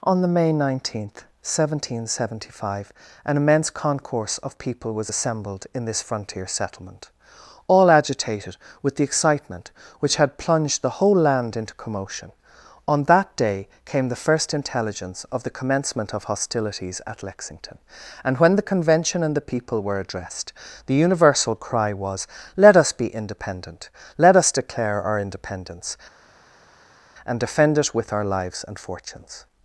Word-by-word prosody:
On 185 -1 +2
the 175 -1 +2
May 165 -1 +3
nineteenth, 130 -8 -3 0.2
seventeen 145 -7 -2
seventy 115 -1 -5
five, 100 -1 -7 0.3
an 145 -1 -1
immense 150 +2 +4
concourse 140 -8 -3
of 135 - -11
people 120 -3 -7
was 110 0 -5
assembled 105 -4 -4
in 120 -3 -6
this 110 -1 -2
frontier 100 -4 -8
settlement - - -7 0.6
all 185 -1 +8
agitated 130 - +2 0.3
with 140 -1 -2
the 150 - 0
excitement 145 - 0 0.3
which 145 - +2
had 145 -2 +2
plunged 155 -4 +1
the 130 - -3
whole 200 0 +6
land 130 -8 +2
into 110 -1 -8
commotion; 100 -4 -9 0.6
on 145 -1 +2
that 175 +5 +5
day 100 -1 -2 0.2
came 135 -2 -1
the 125 -1 -6
first 155 +1 +2
intelligence 110 -10 -5
of 125 -2 -4
the - - -7
commencement 130 -6 -3
of 105 - -6
hostilities 105 -3 -5
at - - -12
Lexington; - - -13 0.4
and 130 0 0
when 165 +3 +6
the 210 0 -1
convention 170 -1 +2
and 155 -2 -1
the 145 - -4
people 120 -3 -4
were 100 -1 -3
addressed, 90 -1 -8 0.3
the 130 - 0
universal 155 -8 +5
cry 110 -4 -2
was, 95 -1 -6 0.3
"Let 205 0 +10
us 160 - +6
be 120 -2 -4
independent! 100 -4 -10 0.3
Let 180 +4 +8
us 180 - +7
declare 110 -6 -3
our 105 -1 -1
independence, 95 -2 -9 1.3
and 125 -1 -3
defend 150 +5 +3
it 145 - +2
with 115 -1 -3
our 105 0 -1
lives 95 -2 -4
and - - -14
fortunes!" - - -14
125 Hz, 150 wpm, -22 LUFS, 105-150 Hz, 1.3 s, Let